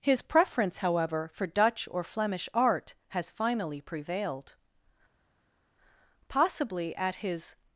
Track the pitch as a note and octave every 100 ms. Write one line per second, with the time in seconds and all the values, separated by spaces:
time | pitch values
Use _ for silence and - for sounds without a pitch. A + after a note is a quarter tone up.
0 | - C4 - D#4 F#4+ - F#3+ - F3+ E3+
1 | E3 D#3+ D#3+ - F#3 G3+ A3 A#3 - F3+
2 | E3+ - G#3+ F#3 - A3+ B3+ D#3+ - -
3 | _ F3+ E3+ - A3+ A#3+ E3 C#3+ - D#3+
4 | D3 F#3 G3 C3+ - - _ _ _ _
5 | _ _ _ _ _ _ _ _ _ _
6 | _ _ _ C4+ F4 - B3+ F3+ E3 -
7 | F#3 F#3 G3+ E3+ - - _